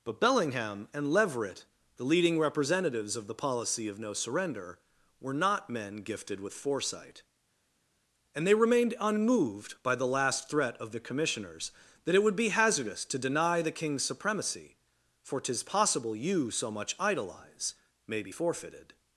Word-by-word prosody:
But - - -8
Bellingham 120 - +2
and 145 0 -2
Leverett, 170 - +1 0.3
the - - -9
leading 165 +4 +4
representatives 145 - +1
of 115 -3 -8
the 115 - -8
policy 120 -4 -1
of 105 0 -8
no 105 -2 -7
surrender, - - -3 0.4
were 135 +2 -6
not 195 +7 +1
men 105 -4 -7
gifted 105 -1 -8
with 100 0 -9
foresight, 140 -3 -4 1.1
and 155 +6 -1
they 210 - +9
remained 235 +1 +5
unmoved 215 - +1
by 125 - +3
the 130 0 0
last 135 0 +1
threat 150 -5 +1
of 110 - -10
the 115 +1 -8
commissioners 110 - -3 0.4
that 170 +4 +4
it 200 - +7
would 215 -2 +4
be 230 0 +3
hazardous 205 - +3
to 135 - -3
deny 165 +6 +2
the 160 -1 -2
King's 145 -5 -3
supremacy, 135 - -2 0.5
for - - -5
"'tis - - -2
possible 110 -1 +2
you 155 - 0
so 105 +2 -2
much 105 -1 -4
idolize - - -2 0.3
may 110 -1 -3
be 95 -2 -14
forfeited." 165 - -5
135 Hz, 155 wpm, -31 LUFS, 110-170 Hz, 1.1 s, they